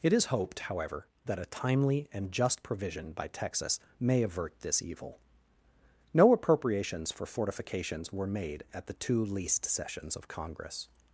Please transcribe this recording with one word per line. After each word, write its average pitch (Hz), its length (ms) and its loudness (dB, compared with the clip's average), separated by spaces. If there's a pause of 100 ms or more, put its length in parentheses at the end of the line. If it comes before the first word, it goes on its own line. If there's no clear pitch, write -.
It 165 120 6
is 233 120 4
hoped, - 340 0
however, 78 480 -4 (180)
that 101 140 -2
a 90 60 -6
timely 139 640 2
and 98 200 -4
just 123 340 2
provision 80 480 -4
by 78 160 -6
Texas - 520 -4 (200)
may 123 220 4
avert 87 400 -4
this - 200 -2
evil. - 380 -12 (920)
No 196 200 10
appropriations 101 800 2
for - 140 -8
fortifications 95 880 -4
were 98 140 -2
made 90 380 -4 (100)
at 90 140 -8
the - 60 -8
two 113 300 0
least 98 420 -2
sessions - 500 -6
of - 120 -12
Congress. - 600 -8 (260)